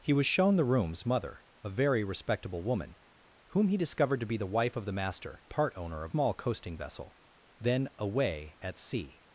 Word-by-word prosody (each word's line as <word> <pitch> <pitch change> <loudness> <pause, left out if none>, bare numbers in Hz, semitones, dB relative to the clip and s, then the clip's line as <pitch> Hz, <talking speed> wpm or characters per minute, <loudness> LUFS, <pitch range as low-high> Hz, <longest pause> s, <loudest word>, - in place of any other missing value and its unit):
He 145 - +3
was 140 0 +4
shown 190 +7 +6
the 165 -5 +5
rooms 110 -10 +1
mother, 125 -1 -1 0.2
a 105 - -7
very 130 +1 +3
respectable 90 -2 -3
woman, - - -3 0.5
whom 200 +2 +3
he 205 - +3
discovered 145 -6 +3
to 115 - -4
be 115 +1 -1
the 100 -3 -4
wife 115 +4 +1
of 120 - -5
the 100 - -4
master 95 -3 -4
part 150 -2 +1
owner 80 -3 -7
of 80 - -14
small - - +1
coasting 85 -2 -4
vessel, - - -6 0.4
then 125 +3 +1
away 100 - -2
at 95 -2 -7
sea. - - 0
115 Hz, 195 wpm, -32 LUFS, 95-140 Hz, 0.5 s, shown